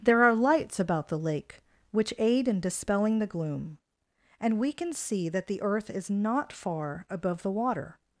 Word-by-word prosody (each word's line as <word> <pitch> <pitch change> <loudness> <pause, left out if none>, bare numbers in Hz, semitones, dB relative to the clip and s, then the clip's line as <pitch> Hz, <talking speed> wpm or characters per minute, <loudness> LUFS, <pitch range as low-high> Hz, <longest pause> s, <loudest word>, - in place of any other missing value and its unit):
There 235 +1 +8
are 240 -1 +9
lights 265 +2 +3
about 170 -5 0
the 160 - -2
lake 155 -2 -4 0.3
which 220 0 +1
aid 245 +4 +3
in 215 -6 +2
dispelling 200 +4 +1
the 215 - 0
gloom, 160 -3 -6 0.6
and 225 -1 +2
we 265 +6 0
can 345 +2 -5
see 195 - -2
that 185 +2 -2
the 195 -1 -5
earth 210 +1 -1
is 195 0 -6
not 220 +8 0
far 160 -1 -6
above 180 -2 -3
the 195 - -1
water. 235 +5 -2
205 Hz, 185 wpm, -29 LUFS, 180-230 Hz, 0.6 s, are